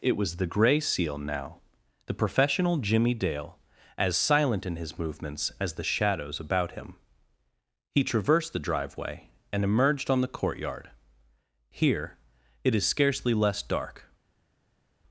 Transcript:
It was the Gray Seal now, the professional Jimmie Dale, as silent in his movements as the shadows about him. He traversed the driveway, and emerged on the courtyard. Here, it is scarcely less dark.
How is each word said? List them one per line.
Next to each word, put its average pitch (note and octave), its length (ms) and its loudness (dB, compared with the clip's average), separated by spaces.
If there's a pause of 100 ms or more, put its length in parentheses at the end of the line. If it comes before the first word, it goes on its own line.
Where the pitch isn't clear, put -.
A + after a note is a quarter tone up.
It - 160 2
was E2+ 220 -2
the F2+ 80 0
Gray A2+ 340 4
Seal D2+ 380 -2
now, D2 420 -6 (460)
the G#2+ 80 -4
professional D3 640 2
Jimmie A2+ 360 2
Dale, E2 440 -4 (400)
as F#2 180 2
silent C#3 500 2
in E2+ 120 -2
his E2 200 -8
movements D#2 600 -6
as F#2+ 140 -2
the - 100 -6
shadows F2 560 -2
about F2+ 320 0
him. - 240 -12 (1000)
He C#3 100 4
traversed D3+ 500 2
the F2 60 -2
driveway, D2 680 -4 (220)
and G2+ 120 0
emerged C3 460 2
on B2+ 120 2
the B2+ 60 0
courtyard. - 600 -4 (800)
Here, F2 480 0 (460)
it A#2+ 100 4
is G#2 120 2
scarcely C3+ 480 0
less G#2 280 2
dark. - 480 -6 (1000)